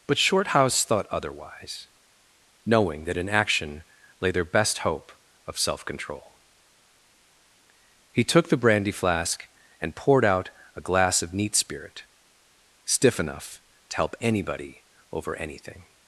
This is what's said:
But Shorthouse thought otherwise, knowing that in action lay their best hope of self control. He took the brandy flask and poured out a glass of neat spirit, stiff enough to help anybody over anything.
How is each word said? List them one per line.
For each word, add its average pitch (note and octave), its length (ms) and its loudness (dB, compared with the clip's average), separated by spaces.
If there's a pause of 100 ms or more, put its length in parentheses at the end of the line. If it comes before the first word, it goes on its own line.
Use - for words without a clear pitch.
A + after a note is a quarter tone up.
But C#3+ 100 2
Shorthouse D3+ 640 2
thought G2+ 260 0
otherwise, - 760 -10 (760)
knowing F#2 400 2
that F2 120 -2
in F2+ 120 -4
action E2 540 0 (360)
lay F#2 120 0
their F2 140 0
best G#2+ 340 0
hope D#2+ 320 -4 (360)
of - 100 -10
self - 280 -4
control. - 540 -12 (1700)
He A#2 140 2
took - 240 4
the D#3+ 80 4
brandy G#2+ 340 4
flask E2+ 580 -2 (320)
and E2 140 -6
poured C3+ 300 4
out F#2 260 2 (240)
a - 60 -12
glass F#2 420 2
of E2+ 100 -10
neat G#2 220 -2
spirit, - 500 -6 (800)
stiff - 340 4
enough D2+ 420 -8 (300)
to - 60 -8
help E2 240 -2
anybody D#2 640 -4 (300)
over D#2 240 -6
anything. D#2 480 -12 (240)